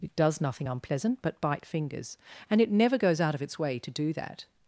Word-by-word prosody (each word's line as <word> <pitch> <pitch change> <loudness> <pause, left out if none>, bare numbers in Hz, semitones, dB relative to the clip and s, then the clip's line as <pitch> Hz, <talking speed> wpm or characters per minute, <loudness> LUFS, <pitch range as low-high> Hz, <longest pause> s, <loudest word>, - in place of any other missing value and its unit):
It 180 - -11
does 155 -1 +3
nothing 140 -1 -3
unpleasant 140 - -2
but 160 - -4
bite 145 -2 -1
fingers, 150 -3 -6 0.3
and 215 +1 +6
it 225 -1 +4
never 235 +6 +5
goes 180 -8 +3
out 155 -3 +2
of 140 - -7
its 140 - -7
way 140 -6 -1
to - - -11
do 150 +4 -2
that. 165 - -9
155 Hz, 230 wpm, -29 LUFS, 145-185 Hz, 0.3 s, and